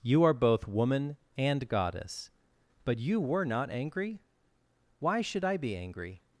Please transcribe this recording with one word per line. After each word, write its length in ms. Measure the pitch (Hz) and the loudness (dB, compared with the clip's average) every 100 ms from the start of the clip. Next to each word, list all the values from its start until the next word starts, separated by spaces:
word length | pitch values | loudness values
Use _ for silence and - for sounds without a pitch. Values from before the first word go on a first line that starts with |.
"You 200 | 120 143 | 4 6
are 100 | 165 | 6
both 340 | 135 120 113 - | 6 4 4 2
woman 500 | 104 120 135 143 147 _ - | 0 2 0 -2 -8 _ -2
and 300 | 135 143 127 | 0 0 -2
goddess! 640 | 107 90 92 - - - _ _ _ _ _ | 0 0 -4 -10 -12 -14 _ _ _ _ _
But 120 | - 117 | -4 -2
you 220 | 127 220 | -2 -2
were 260 | 135 180 | 0 -2
not 240 | 165 113 143 | 0 -2 -2
angry?" 500 | 120 147 185 208 214 _ _ _ _ _ _ _ _ | -4 -6 -6 -6 -8 _ _ _ _ _ _ _ _
"Why 220 | 156 220 | 0 0
should 220 | 214 202 | -2 -2
I 140 | 185 196 | -2 -2
be 180 | 131 | -4
angry?" 460 | 92 90 90 87 92 _ _ | -4 -8 -8 -10 -12 _ _